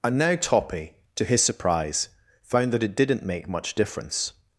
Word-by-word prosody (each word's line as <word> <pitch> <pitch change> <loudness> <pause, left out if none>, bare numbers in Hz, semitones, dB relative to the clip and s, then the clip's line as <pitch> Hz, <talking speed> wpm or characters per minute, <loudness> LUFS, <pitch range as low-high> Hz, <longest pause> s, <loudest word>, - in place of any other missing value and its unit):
And 120 +2 +1
now 165 +4 +4
Toppy 85 - 0 0.2
to 110 - 0
his 120 +1 +5
surprise 80 -4 +1 0.3
found 125 0 +1
that 120 -1 +1
it 100 -3 -3
didn't 135 -6 +2
make 90 -3 -6
much - - -5
difference. - - -2
115 Hz, 170 wpm, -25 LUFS, 90-125 Hz, 0.3 s, his